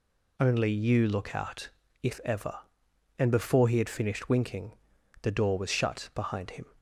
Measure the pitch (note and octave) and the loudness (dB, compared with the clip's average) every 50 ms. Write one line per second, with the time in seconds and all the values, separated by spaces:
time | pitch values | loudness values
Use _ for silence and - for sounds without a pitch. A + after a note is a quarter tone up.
0 | _ _ _ _ _ _ _ - C3+ B2+ A#2+ A#2 A2+ G#2+ G#2+ G#2 G#2+ A#2 B2 A#2 | _ _ _ _ _ _ _ 2 2 4 4 4 2 2 0 0 2 4 6 6
1 | A2+ G#2+ G2+ G2+ G2+ - - - G1+ - - - - - _ _ _ _ _ _ | 6 4 2 -2 -4 -4 -6 -6 -6 -6 -10 -12 -14 -14 _ _ _ _ _ _
2 | - B2 - - - - A2+ G2+ - - - - - _ _ _ _ _ _ _ | -6 -6 -4 -4 -4 -4 -4 -4 -6 -10 -10 -10 -18 _ _ _ _ _ _ _
3 | _ _ _ - C3+ B2 A#2 A#2 - - - C3 B2 A2+ A#2+ A#2 A2 - - - | _ _ _ 0 2 2 2 2 2 4 4 4 6 6 4 2 0 -2 -4 -4
4 | A2 G#2 G2+ - - - B2+ B2 A#2+ - - F#2+ F#2+ G#2 - _ _ _ _ _ | -4 -4 -4 -6 -2 0 2 2 2 -2 -6 -10 -10 -12 -18 _ _ _ _ _
5 | _ _ _ - - A2 G2 A#2+ G#2+ G2+ F#2+ F#2 G2 F2+ - - C3 - - - | _ _ _ -6 -4 -2 0 2 2 2 2 0 -2 -4 -2 -2 -2 -2 -4 -6
6 | - - _ - G#2 - - G2 F2+ - - - B2 - _ _ | -14 -10 _ -6 -6 -4 -6 -8 -8 -10 -14 -16 -18 -18 _ _